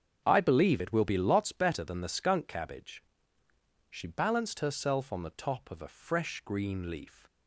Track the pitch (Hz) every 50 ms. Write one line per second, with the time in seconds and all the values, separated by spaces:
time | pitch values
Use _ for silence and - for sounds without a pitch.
0 | _ _ _ _ _ - - 202 180 165 131 131 190 202 139 87 90 - 120 110
1 | 107 104 101 92 92 107 160 214 - - - _ 180 175 - - 82 80 90 87
2 | 90 85 - - - 175 190 180 - - - 85 80 67 69 62 _ - - -
3 | _ _ _ _ _ _ _ _ _ _ _ _ _ _ _ _ _ _ - -
4 | - 85 82 - 165 208 233 233 233 - - - 151 147 139 - - 143 139 135
5 | 131 - 104 90 87 80 _ - - 143 131 123 _ - 87 78 78 76 - -
6 | - - 165 170 165 - - - _ - 101 101 101 101 95 95 87 87 85 73
7 | - - - - _ _ _ _ _